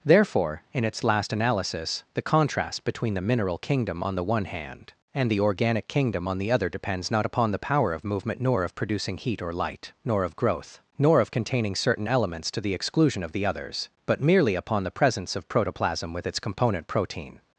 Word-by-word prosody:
Therefore, 155 Hz, -, +5 dB
in 130 Hz, -5 st, 0 dB
its 110 Hz, -1 st, -2 dB
last 105 Hz, -3 st, +2 dB
analysis, 105 Hz, -7 st, 0 dB
the -, -, -2 dB
contrast 155 Hz, -3 st, +1 dB
between 115 Hz, -3 st, -2 dB
the 95 Hz, -, -2 dB
mineral 100 Hz, -5 st, 0 dB
kingdom 115 Hz, -, -1 dB
on 95 Hz, 0 st, -2 dB
the 90 Hz, -, -1 dB
one 110 Hz, +1 st, 0 dB
hand, 75 Hz, -6 st, -10 dB, 0.2 s
and 130 Hz, -4 st, +1 dB
the 105 Hz, -2 st, +2 dB
organic 105 Hz, +2 st, +2 dB
kingdom 115 Hz, -, 0 dB
on 95 Hz, 0 st, -2 dB
the 100 Hz, +4 st, -2 dB
other 125 Hz, -, +2 dB
depends 90 Hz, -2 st, -4 dB
not 110 Hz, 0 st, +2 dB
upon 115 Hz, -2 st, +1 dB
the 95 Hz, -, -2 dB
power 140 Hz, -9 st, +2 dB
of 80 Hz, -, -6 dB
movement 100 Hz, +3 st, -3 dB
nor 125 Hz, -1 st, +2 dB
of -, -, -6 dB
producing 105 Hz, -3 st, -3 dB
heat -, -, -4 dB
or 85 Hz, -1 st, -4 dB
light, 80 Hz, -4 st, -5 dB
nor -, -, +1 dB
of -, -, -6 dB
growth, -, -, -1 dB, 0.2 s
nor 155 Hz, +3 st, +7 dB
of -, -, +1 dB
containing 110 Hz, -4 st, -1 dB
certain 105 Hz, +2 st, +1 dB
elements 100 Hz, -11 st, 0 dB
to 115 Hz, -, -5 dB
the 100 Hz, -2 st, -1 dB
exclusion 130 Hz, -, +2 dB
of 80 Hz, -2 st, -7 dB
the 100 Hz, -, -2 dB
others, 95 Hz, -3 st, -3 dB, 0.2 s
but -, -, +1 dB
merely 165 Hz, -, +6 dB
upon 100 Hz, +3 st, -1 dB
the 90 Hz, -, -3 dB
presence -, -, +1 dB
of -, -, -7 dB
protoplasm 85 Hz, 0 st, 0 dB
with 85 Hz, -, -7 dB
its -, -, -1 dB
component -, -, -1 dB
protein. -, -, -4 dB
105 Hz, 205 wpm, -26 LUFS, 90-125 Hz, 0.2 s, nor